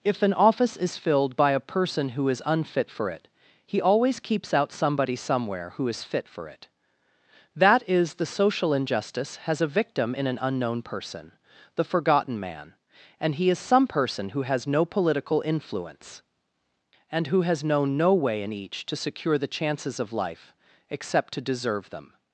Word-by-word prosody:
If 205 0 0
an 200 -1 +5
office 220 +5 +5
is 180 -1 -3
filled 140 -5 +1
by 145 0 +5
a 135 - +2
person 160 -6 -2
who 135 +2 -2
is 130 -3 0
unfit 155 0 -1
for - - -4
it, - - -12 0.4
he 200 - -1
always 225 +7 +4
keeps 215 -2 -3
out 145 0 +3
somebody 140 -4 0
somewhere 105 - -3
who 130 - -3
is 115 -3 -4
fit - - -4
for - - -12
it; - - -19 0.9
that 205 +6 +7
is, 175 -4 +2
the 170 - -2
social 200 -3 +1
injustice 130 -1 -2
has 160 0 -1
a 155 -3 0
victim 210 - 0
in 140 0 -3
an 125 -2 -3
unknown 125 -3 -1
person - - -10 0.4
the 165 - +1
Forgotten 150 - +2
Man 90 -4 -11 0.5
and 155 -1 -1
he 185 +3 +2
is 180 - +2
some 255 +1 +5
person 125 - -2
who 140 +8 -3
has 135 0 -2
no 150 +4 +2
political 155 -5 +1
influence, 140 - -6 0.9
and 165 +1 -1
who 190 -1 +3
has 170 -4 0
known 145 -2 +1
no 180 +4 +5
way 110 - +1
in 100 - -6
each 100 -3 -8
to 150 - -4
secure 150 0 -1
the 140 -1 -4
chances 150 -5 -4
of - - -5
life - - -6 0.4
except - - -2
to - - -6
deserve 120 -7 -3
them. - - -14
150 Hz, 180 wpm, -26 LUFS, 130-180 Hz, 0.9 s, that